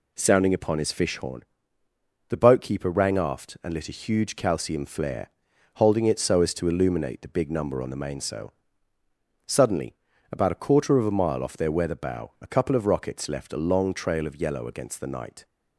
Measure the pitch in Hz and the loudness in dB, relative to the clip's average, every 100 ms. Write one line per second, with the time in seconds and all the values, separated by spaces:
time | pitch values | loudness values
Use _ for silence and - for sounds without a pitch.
0 | _ - - 98 95 90 - 78 73 - | _ -4 4 4 4 0 -2 -2 -4 -2
1 | 87 - 65 62 _ _ _ _ _ _ | -4 -4 -10 -12 _ _ _ _ _ _
2 | _ _ _ 98 120 127 - 101 92 87 | _ _ _ 6 6 6 2 -4 0 2
3 | 98 98 78 65 - - 82 80 76 - | 2 2 0 -4 -12 -12 -6 -6 -8 -12
4 | - 110 107 - 98 80 - 78 69 - | -2 0 0 -2 -2 -2 -2 -6 -6 -4
5 | 73 58 50 _ _ _ _ - 110 107 | -4 -4 -12 _ _ _ _ 4 6 6
6 | 113 107 - 92 85 - 85 87 92 87 | 2 0 2 4 2 0 -2 2 2 2
7 | 69 - - 90 76 80 73 65 64 67 | -4 -8 -6 -4 -2 -4 -4 -6 -6 -6
8 | 71 69 - 53 52 _ _ _ _ _ | -8 -8 -8 -10 -14 _ _ _ _ _
9 | _ _ _ _ - - 123 87 62 _ | _ _ _ _ -2 4 4 2 -4 _
10 | _ _ _ - 95 82 - 143 - 139 | _ _ _ 0 0 0 2 2 4 2
11 | 107 101 87 65 65 - 80 80 82 69 | 2 2 0 0 -6 -2 -2 0 -2 -4
12 | 67 60 55 _ - 135 127 131 101 87 | -6 -8 -12 _ -2 0 2 0 2 0
13 | - - - 69 - 73 82 92 95 90 | -2 -10 -8 -8 -6 -4 0 2 0 -2
14 | - 82 78 71 80 67 60 - 58 - | -4 -2 -4 -4 -4 -4 -8 -10 -12 -10
15 | 67 65 58 - - _ _ | -8 -8 -10 -16 -20 _ _